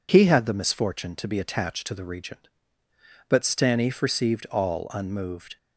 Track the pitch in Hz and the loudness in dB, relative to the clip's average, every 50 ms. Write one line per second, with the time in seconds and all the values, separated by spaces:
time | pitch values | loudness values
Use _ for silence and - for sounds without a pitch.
0 | _ - - 190 208 175 160 127 110 117 104 101 90 - - - 117 98 90 - | _ 8 8 8 8 8 6 4 4 2 -2 -2 -2 -4 -2 -2 -2 -2 -2 -6
1 | - 90 85 - - 101 107 98 90 - - - 92 85 - - - - 107 95 | -8 -10 -8 -8 -6 -4 -4 -4 -4 -2 -4 -4 -4 -4 -6 -8 -10 -8 -10 -10
2 | 92 90 90 90 87 - - _ _ _ _ _ _ _ _ _ _ _ _ _ | -8 -10 -10 -10 -12 -14 -16 _ _ _ _ _ _ _ _ _ _ _ _ _
3 | _ - - - _ _ - 127 - - - - 139 127 120 120 117 127 127 - | _ -20 -20 -20 _ _ 2 2 2 0 0 2 2 2 4 2 0 -2 -2 -2
4 | - 131 - - 127 113 113 110 - - - 107 95 90 85 80 - - - 104 | -4 -2 -2 0 0 0 0 -2 -4 -4 -2 -2 0 0 -2 -4 -6 -8 -8 -8
5 | 98 92 101 101 95 90 90 87 - - - _ _ _ _ | -6 -6 -6 -8 -8 -8 -10 -12 -14 -18 -20 _ _ _ _